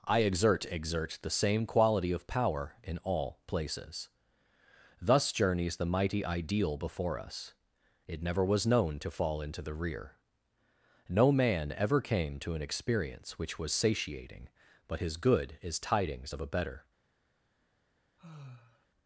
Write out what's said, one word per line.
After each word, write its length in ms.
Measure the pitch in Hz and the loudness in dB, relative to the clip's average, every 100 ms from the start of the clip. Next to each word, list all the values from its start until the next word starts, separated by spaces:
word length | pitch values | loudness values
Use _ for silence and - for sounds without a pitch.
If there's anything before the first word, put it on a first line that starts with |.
I 140 | - 113 | 4 4
exert 440 | 107 92 110 90 | 4 4 4 4
exert 540 | - 85 78 82 80 - | 0 -6 -2 -2 -4 -6
the 80 | 80 | -4
same 380 | - 104 107 113 | 0 2 2 2
quality 440 | 117 110 104 87 | 4 4 4 0
of 160 | 85 - | -2 -2
power 480 | 131 113 76 71 - | 0 0 0 -6 -10
in 140 | - 82 | -8 -6
all 400 | 92 87 69 - | -2 -2 -2 -8
places. 640 | - 90 76 - - - - _ _ _ _ _ _ - - _ | -4 -4 -2 -8 -10 -14 -16 _ _ _ _ _ _ -20 -20 _
Thus 320 | 87 139 - | 4 4 4
journeys 460 | - 98 90 85 - | 2 2 4 0 0
the 100 | 87 | 0
mighty 380 | 92 98 - | 2 2 0
Ideal 540 | - 85 78 104 87 73 | -2 -4 -2 0 0 -2
before 420 | 82 - 87 64 | -6 -4 -4 -4
us; 340 | 50 - - _ _ _ _ _ - | -8 -12 -14 _ _ _ _ _ -12
it 140 | 78 | -4
never 240 | 85 87 92 | 0 2 4
was 200 | 104 110 | 4 4
known 320 | 120 85 71 | 4 2 -2
to 120 | 90 | -6
fall 300 | - 82 76 | -2 -2 0
into 200 | 76 73 | -4 -6
the 120 | 78 | -6
rear. 420 | 76 85 62 - _ _ _ _ _ _ _ _ _ - | -4 -4 -4 -10 _ _ _ _ _ _ _ _ _ -2
No 240 | 90 131 | 6 6
man 400 | 131 127 87 76 | 6 4 2 -2
ever 260 | - 104 139 | -2 2 2
came 400 | - 120 76 69 | 2 0 0 -4
to 140 | - | -6
an 80 | 80 | -4
experience 760 | 76 - - 113 69 58 - - | -4 -6 -2 -2 -2 -8 -14 -8
which 220 | 76 - | -8 -6
was 140 | 78 | -4
satiating, 760 | - 110 110 - 69 - 50 64 _ _ _ - | 2 2 2 -4 -8 -12 -16 -18 _ _ _ -8
but 140 | 82 | -4
his 160 | 85 80 | -4 0
good 400 | 127 104 67 78 | 4 4 0 -8
is 180 | 90 - | -8 -8
tidings 560 | - 107 87 64 67 | -2 0 0 -6 -10
of 100 | 73 | -8
a 60 | 71 | -4
better. 380 | 90 76 65 _ _ _ _ _ _ _ _ _ _ _ _ _ _ 170 151 135 120 117 _ _ _ | -2 -4 -8 _ _ _ _ _ _ _ _ _ _ _ _ _ _ -20 -16 -16 -18 _ _ _ _